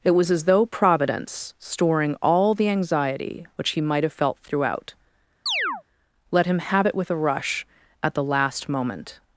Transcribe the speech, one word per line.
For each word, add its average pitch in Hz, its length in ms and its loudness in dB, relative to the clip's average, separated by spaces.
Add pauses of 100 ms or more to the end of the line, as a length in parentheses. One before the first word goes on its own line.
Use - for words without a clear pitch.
It 185 80 4
was 175 200 4
as 160 140 0
though 190 200 4
Providence, 147 920 0
storing 156 560 0
all 190 400 2
the 208 140 0
anxiety 165 760 -2 (100)
which - 160 -4
he 160 100 -2
might 151 220 0
have 156 100 -2
felt - 260 -2
throughout, - 560 -4 (1400)
let 175 160 4
him 180 120 0
have 196 280 0
it - 100 0
with 185 140 -4
a 170 80 -2
rush 151 500 -2 (360)
at 151 100 -2
the 143 120 -2
last 139 440 -2
moment. 123 520 -6 (160)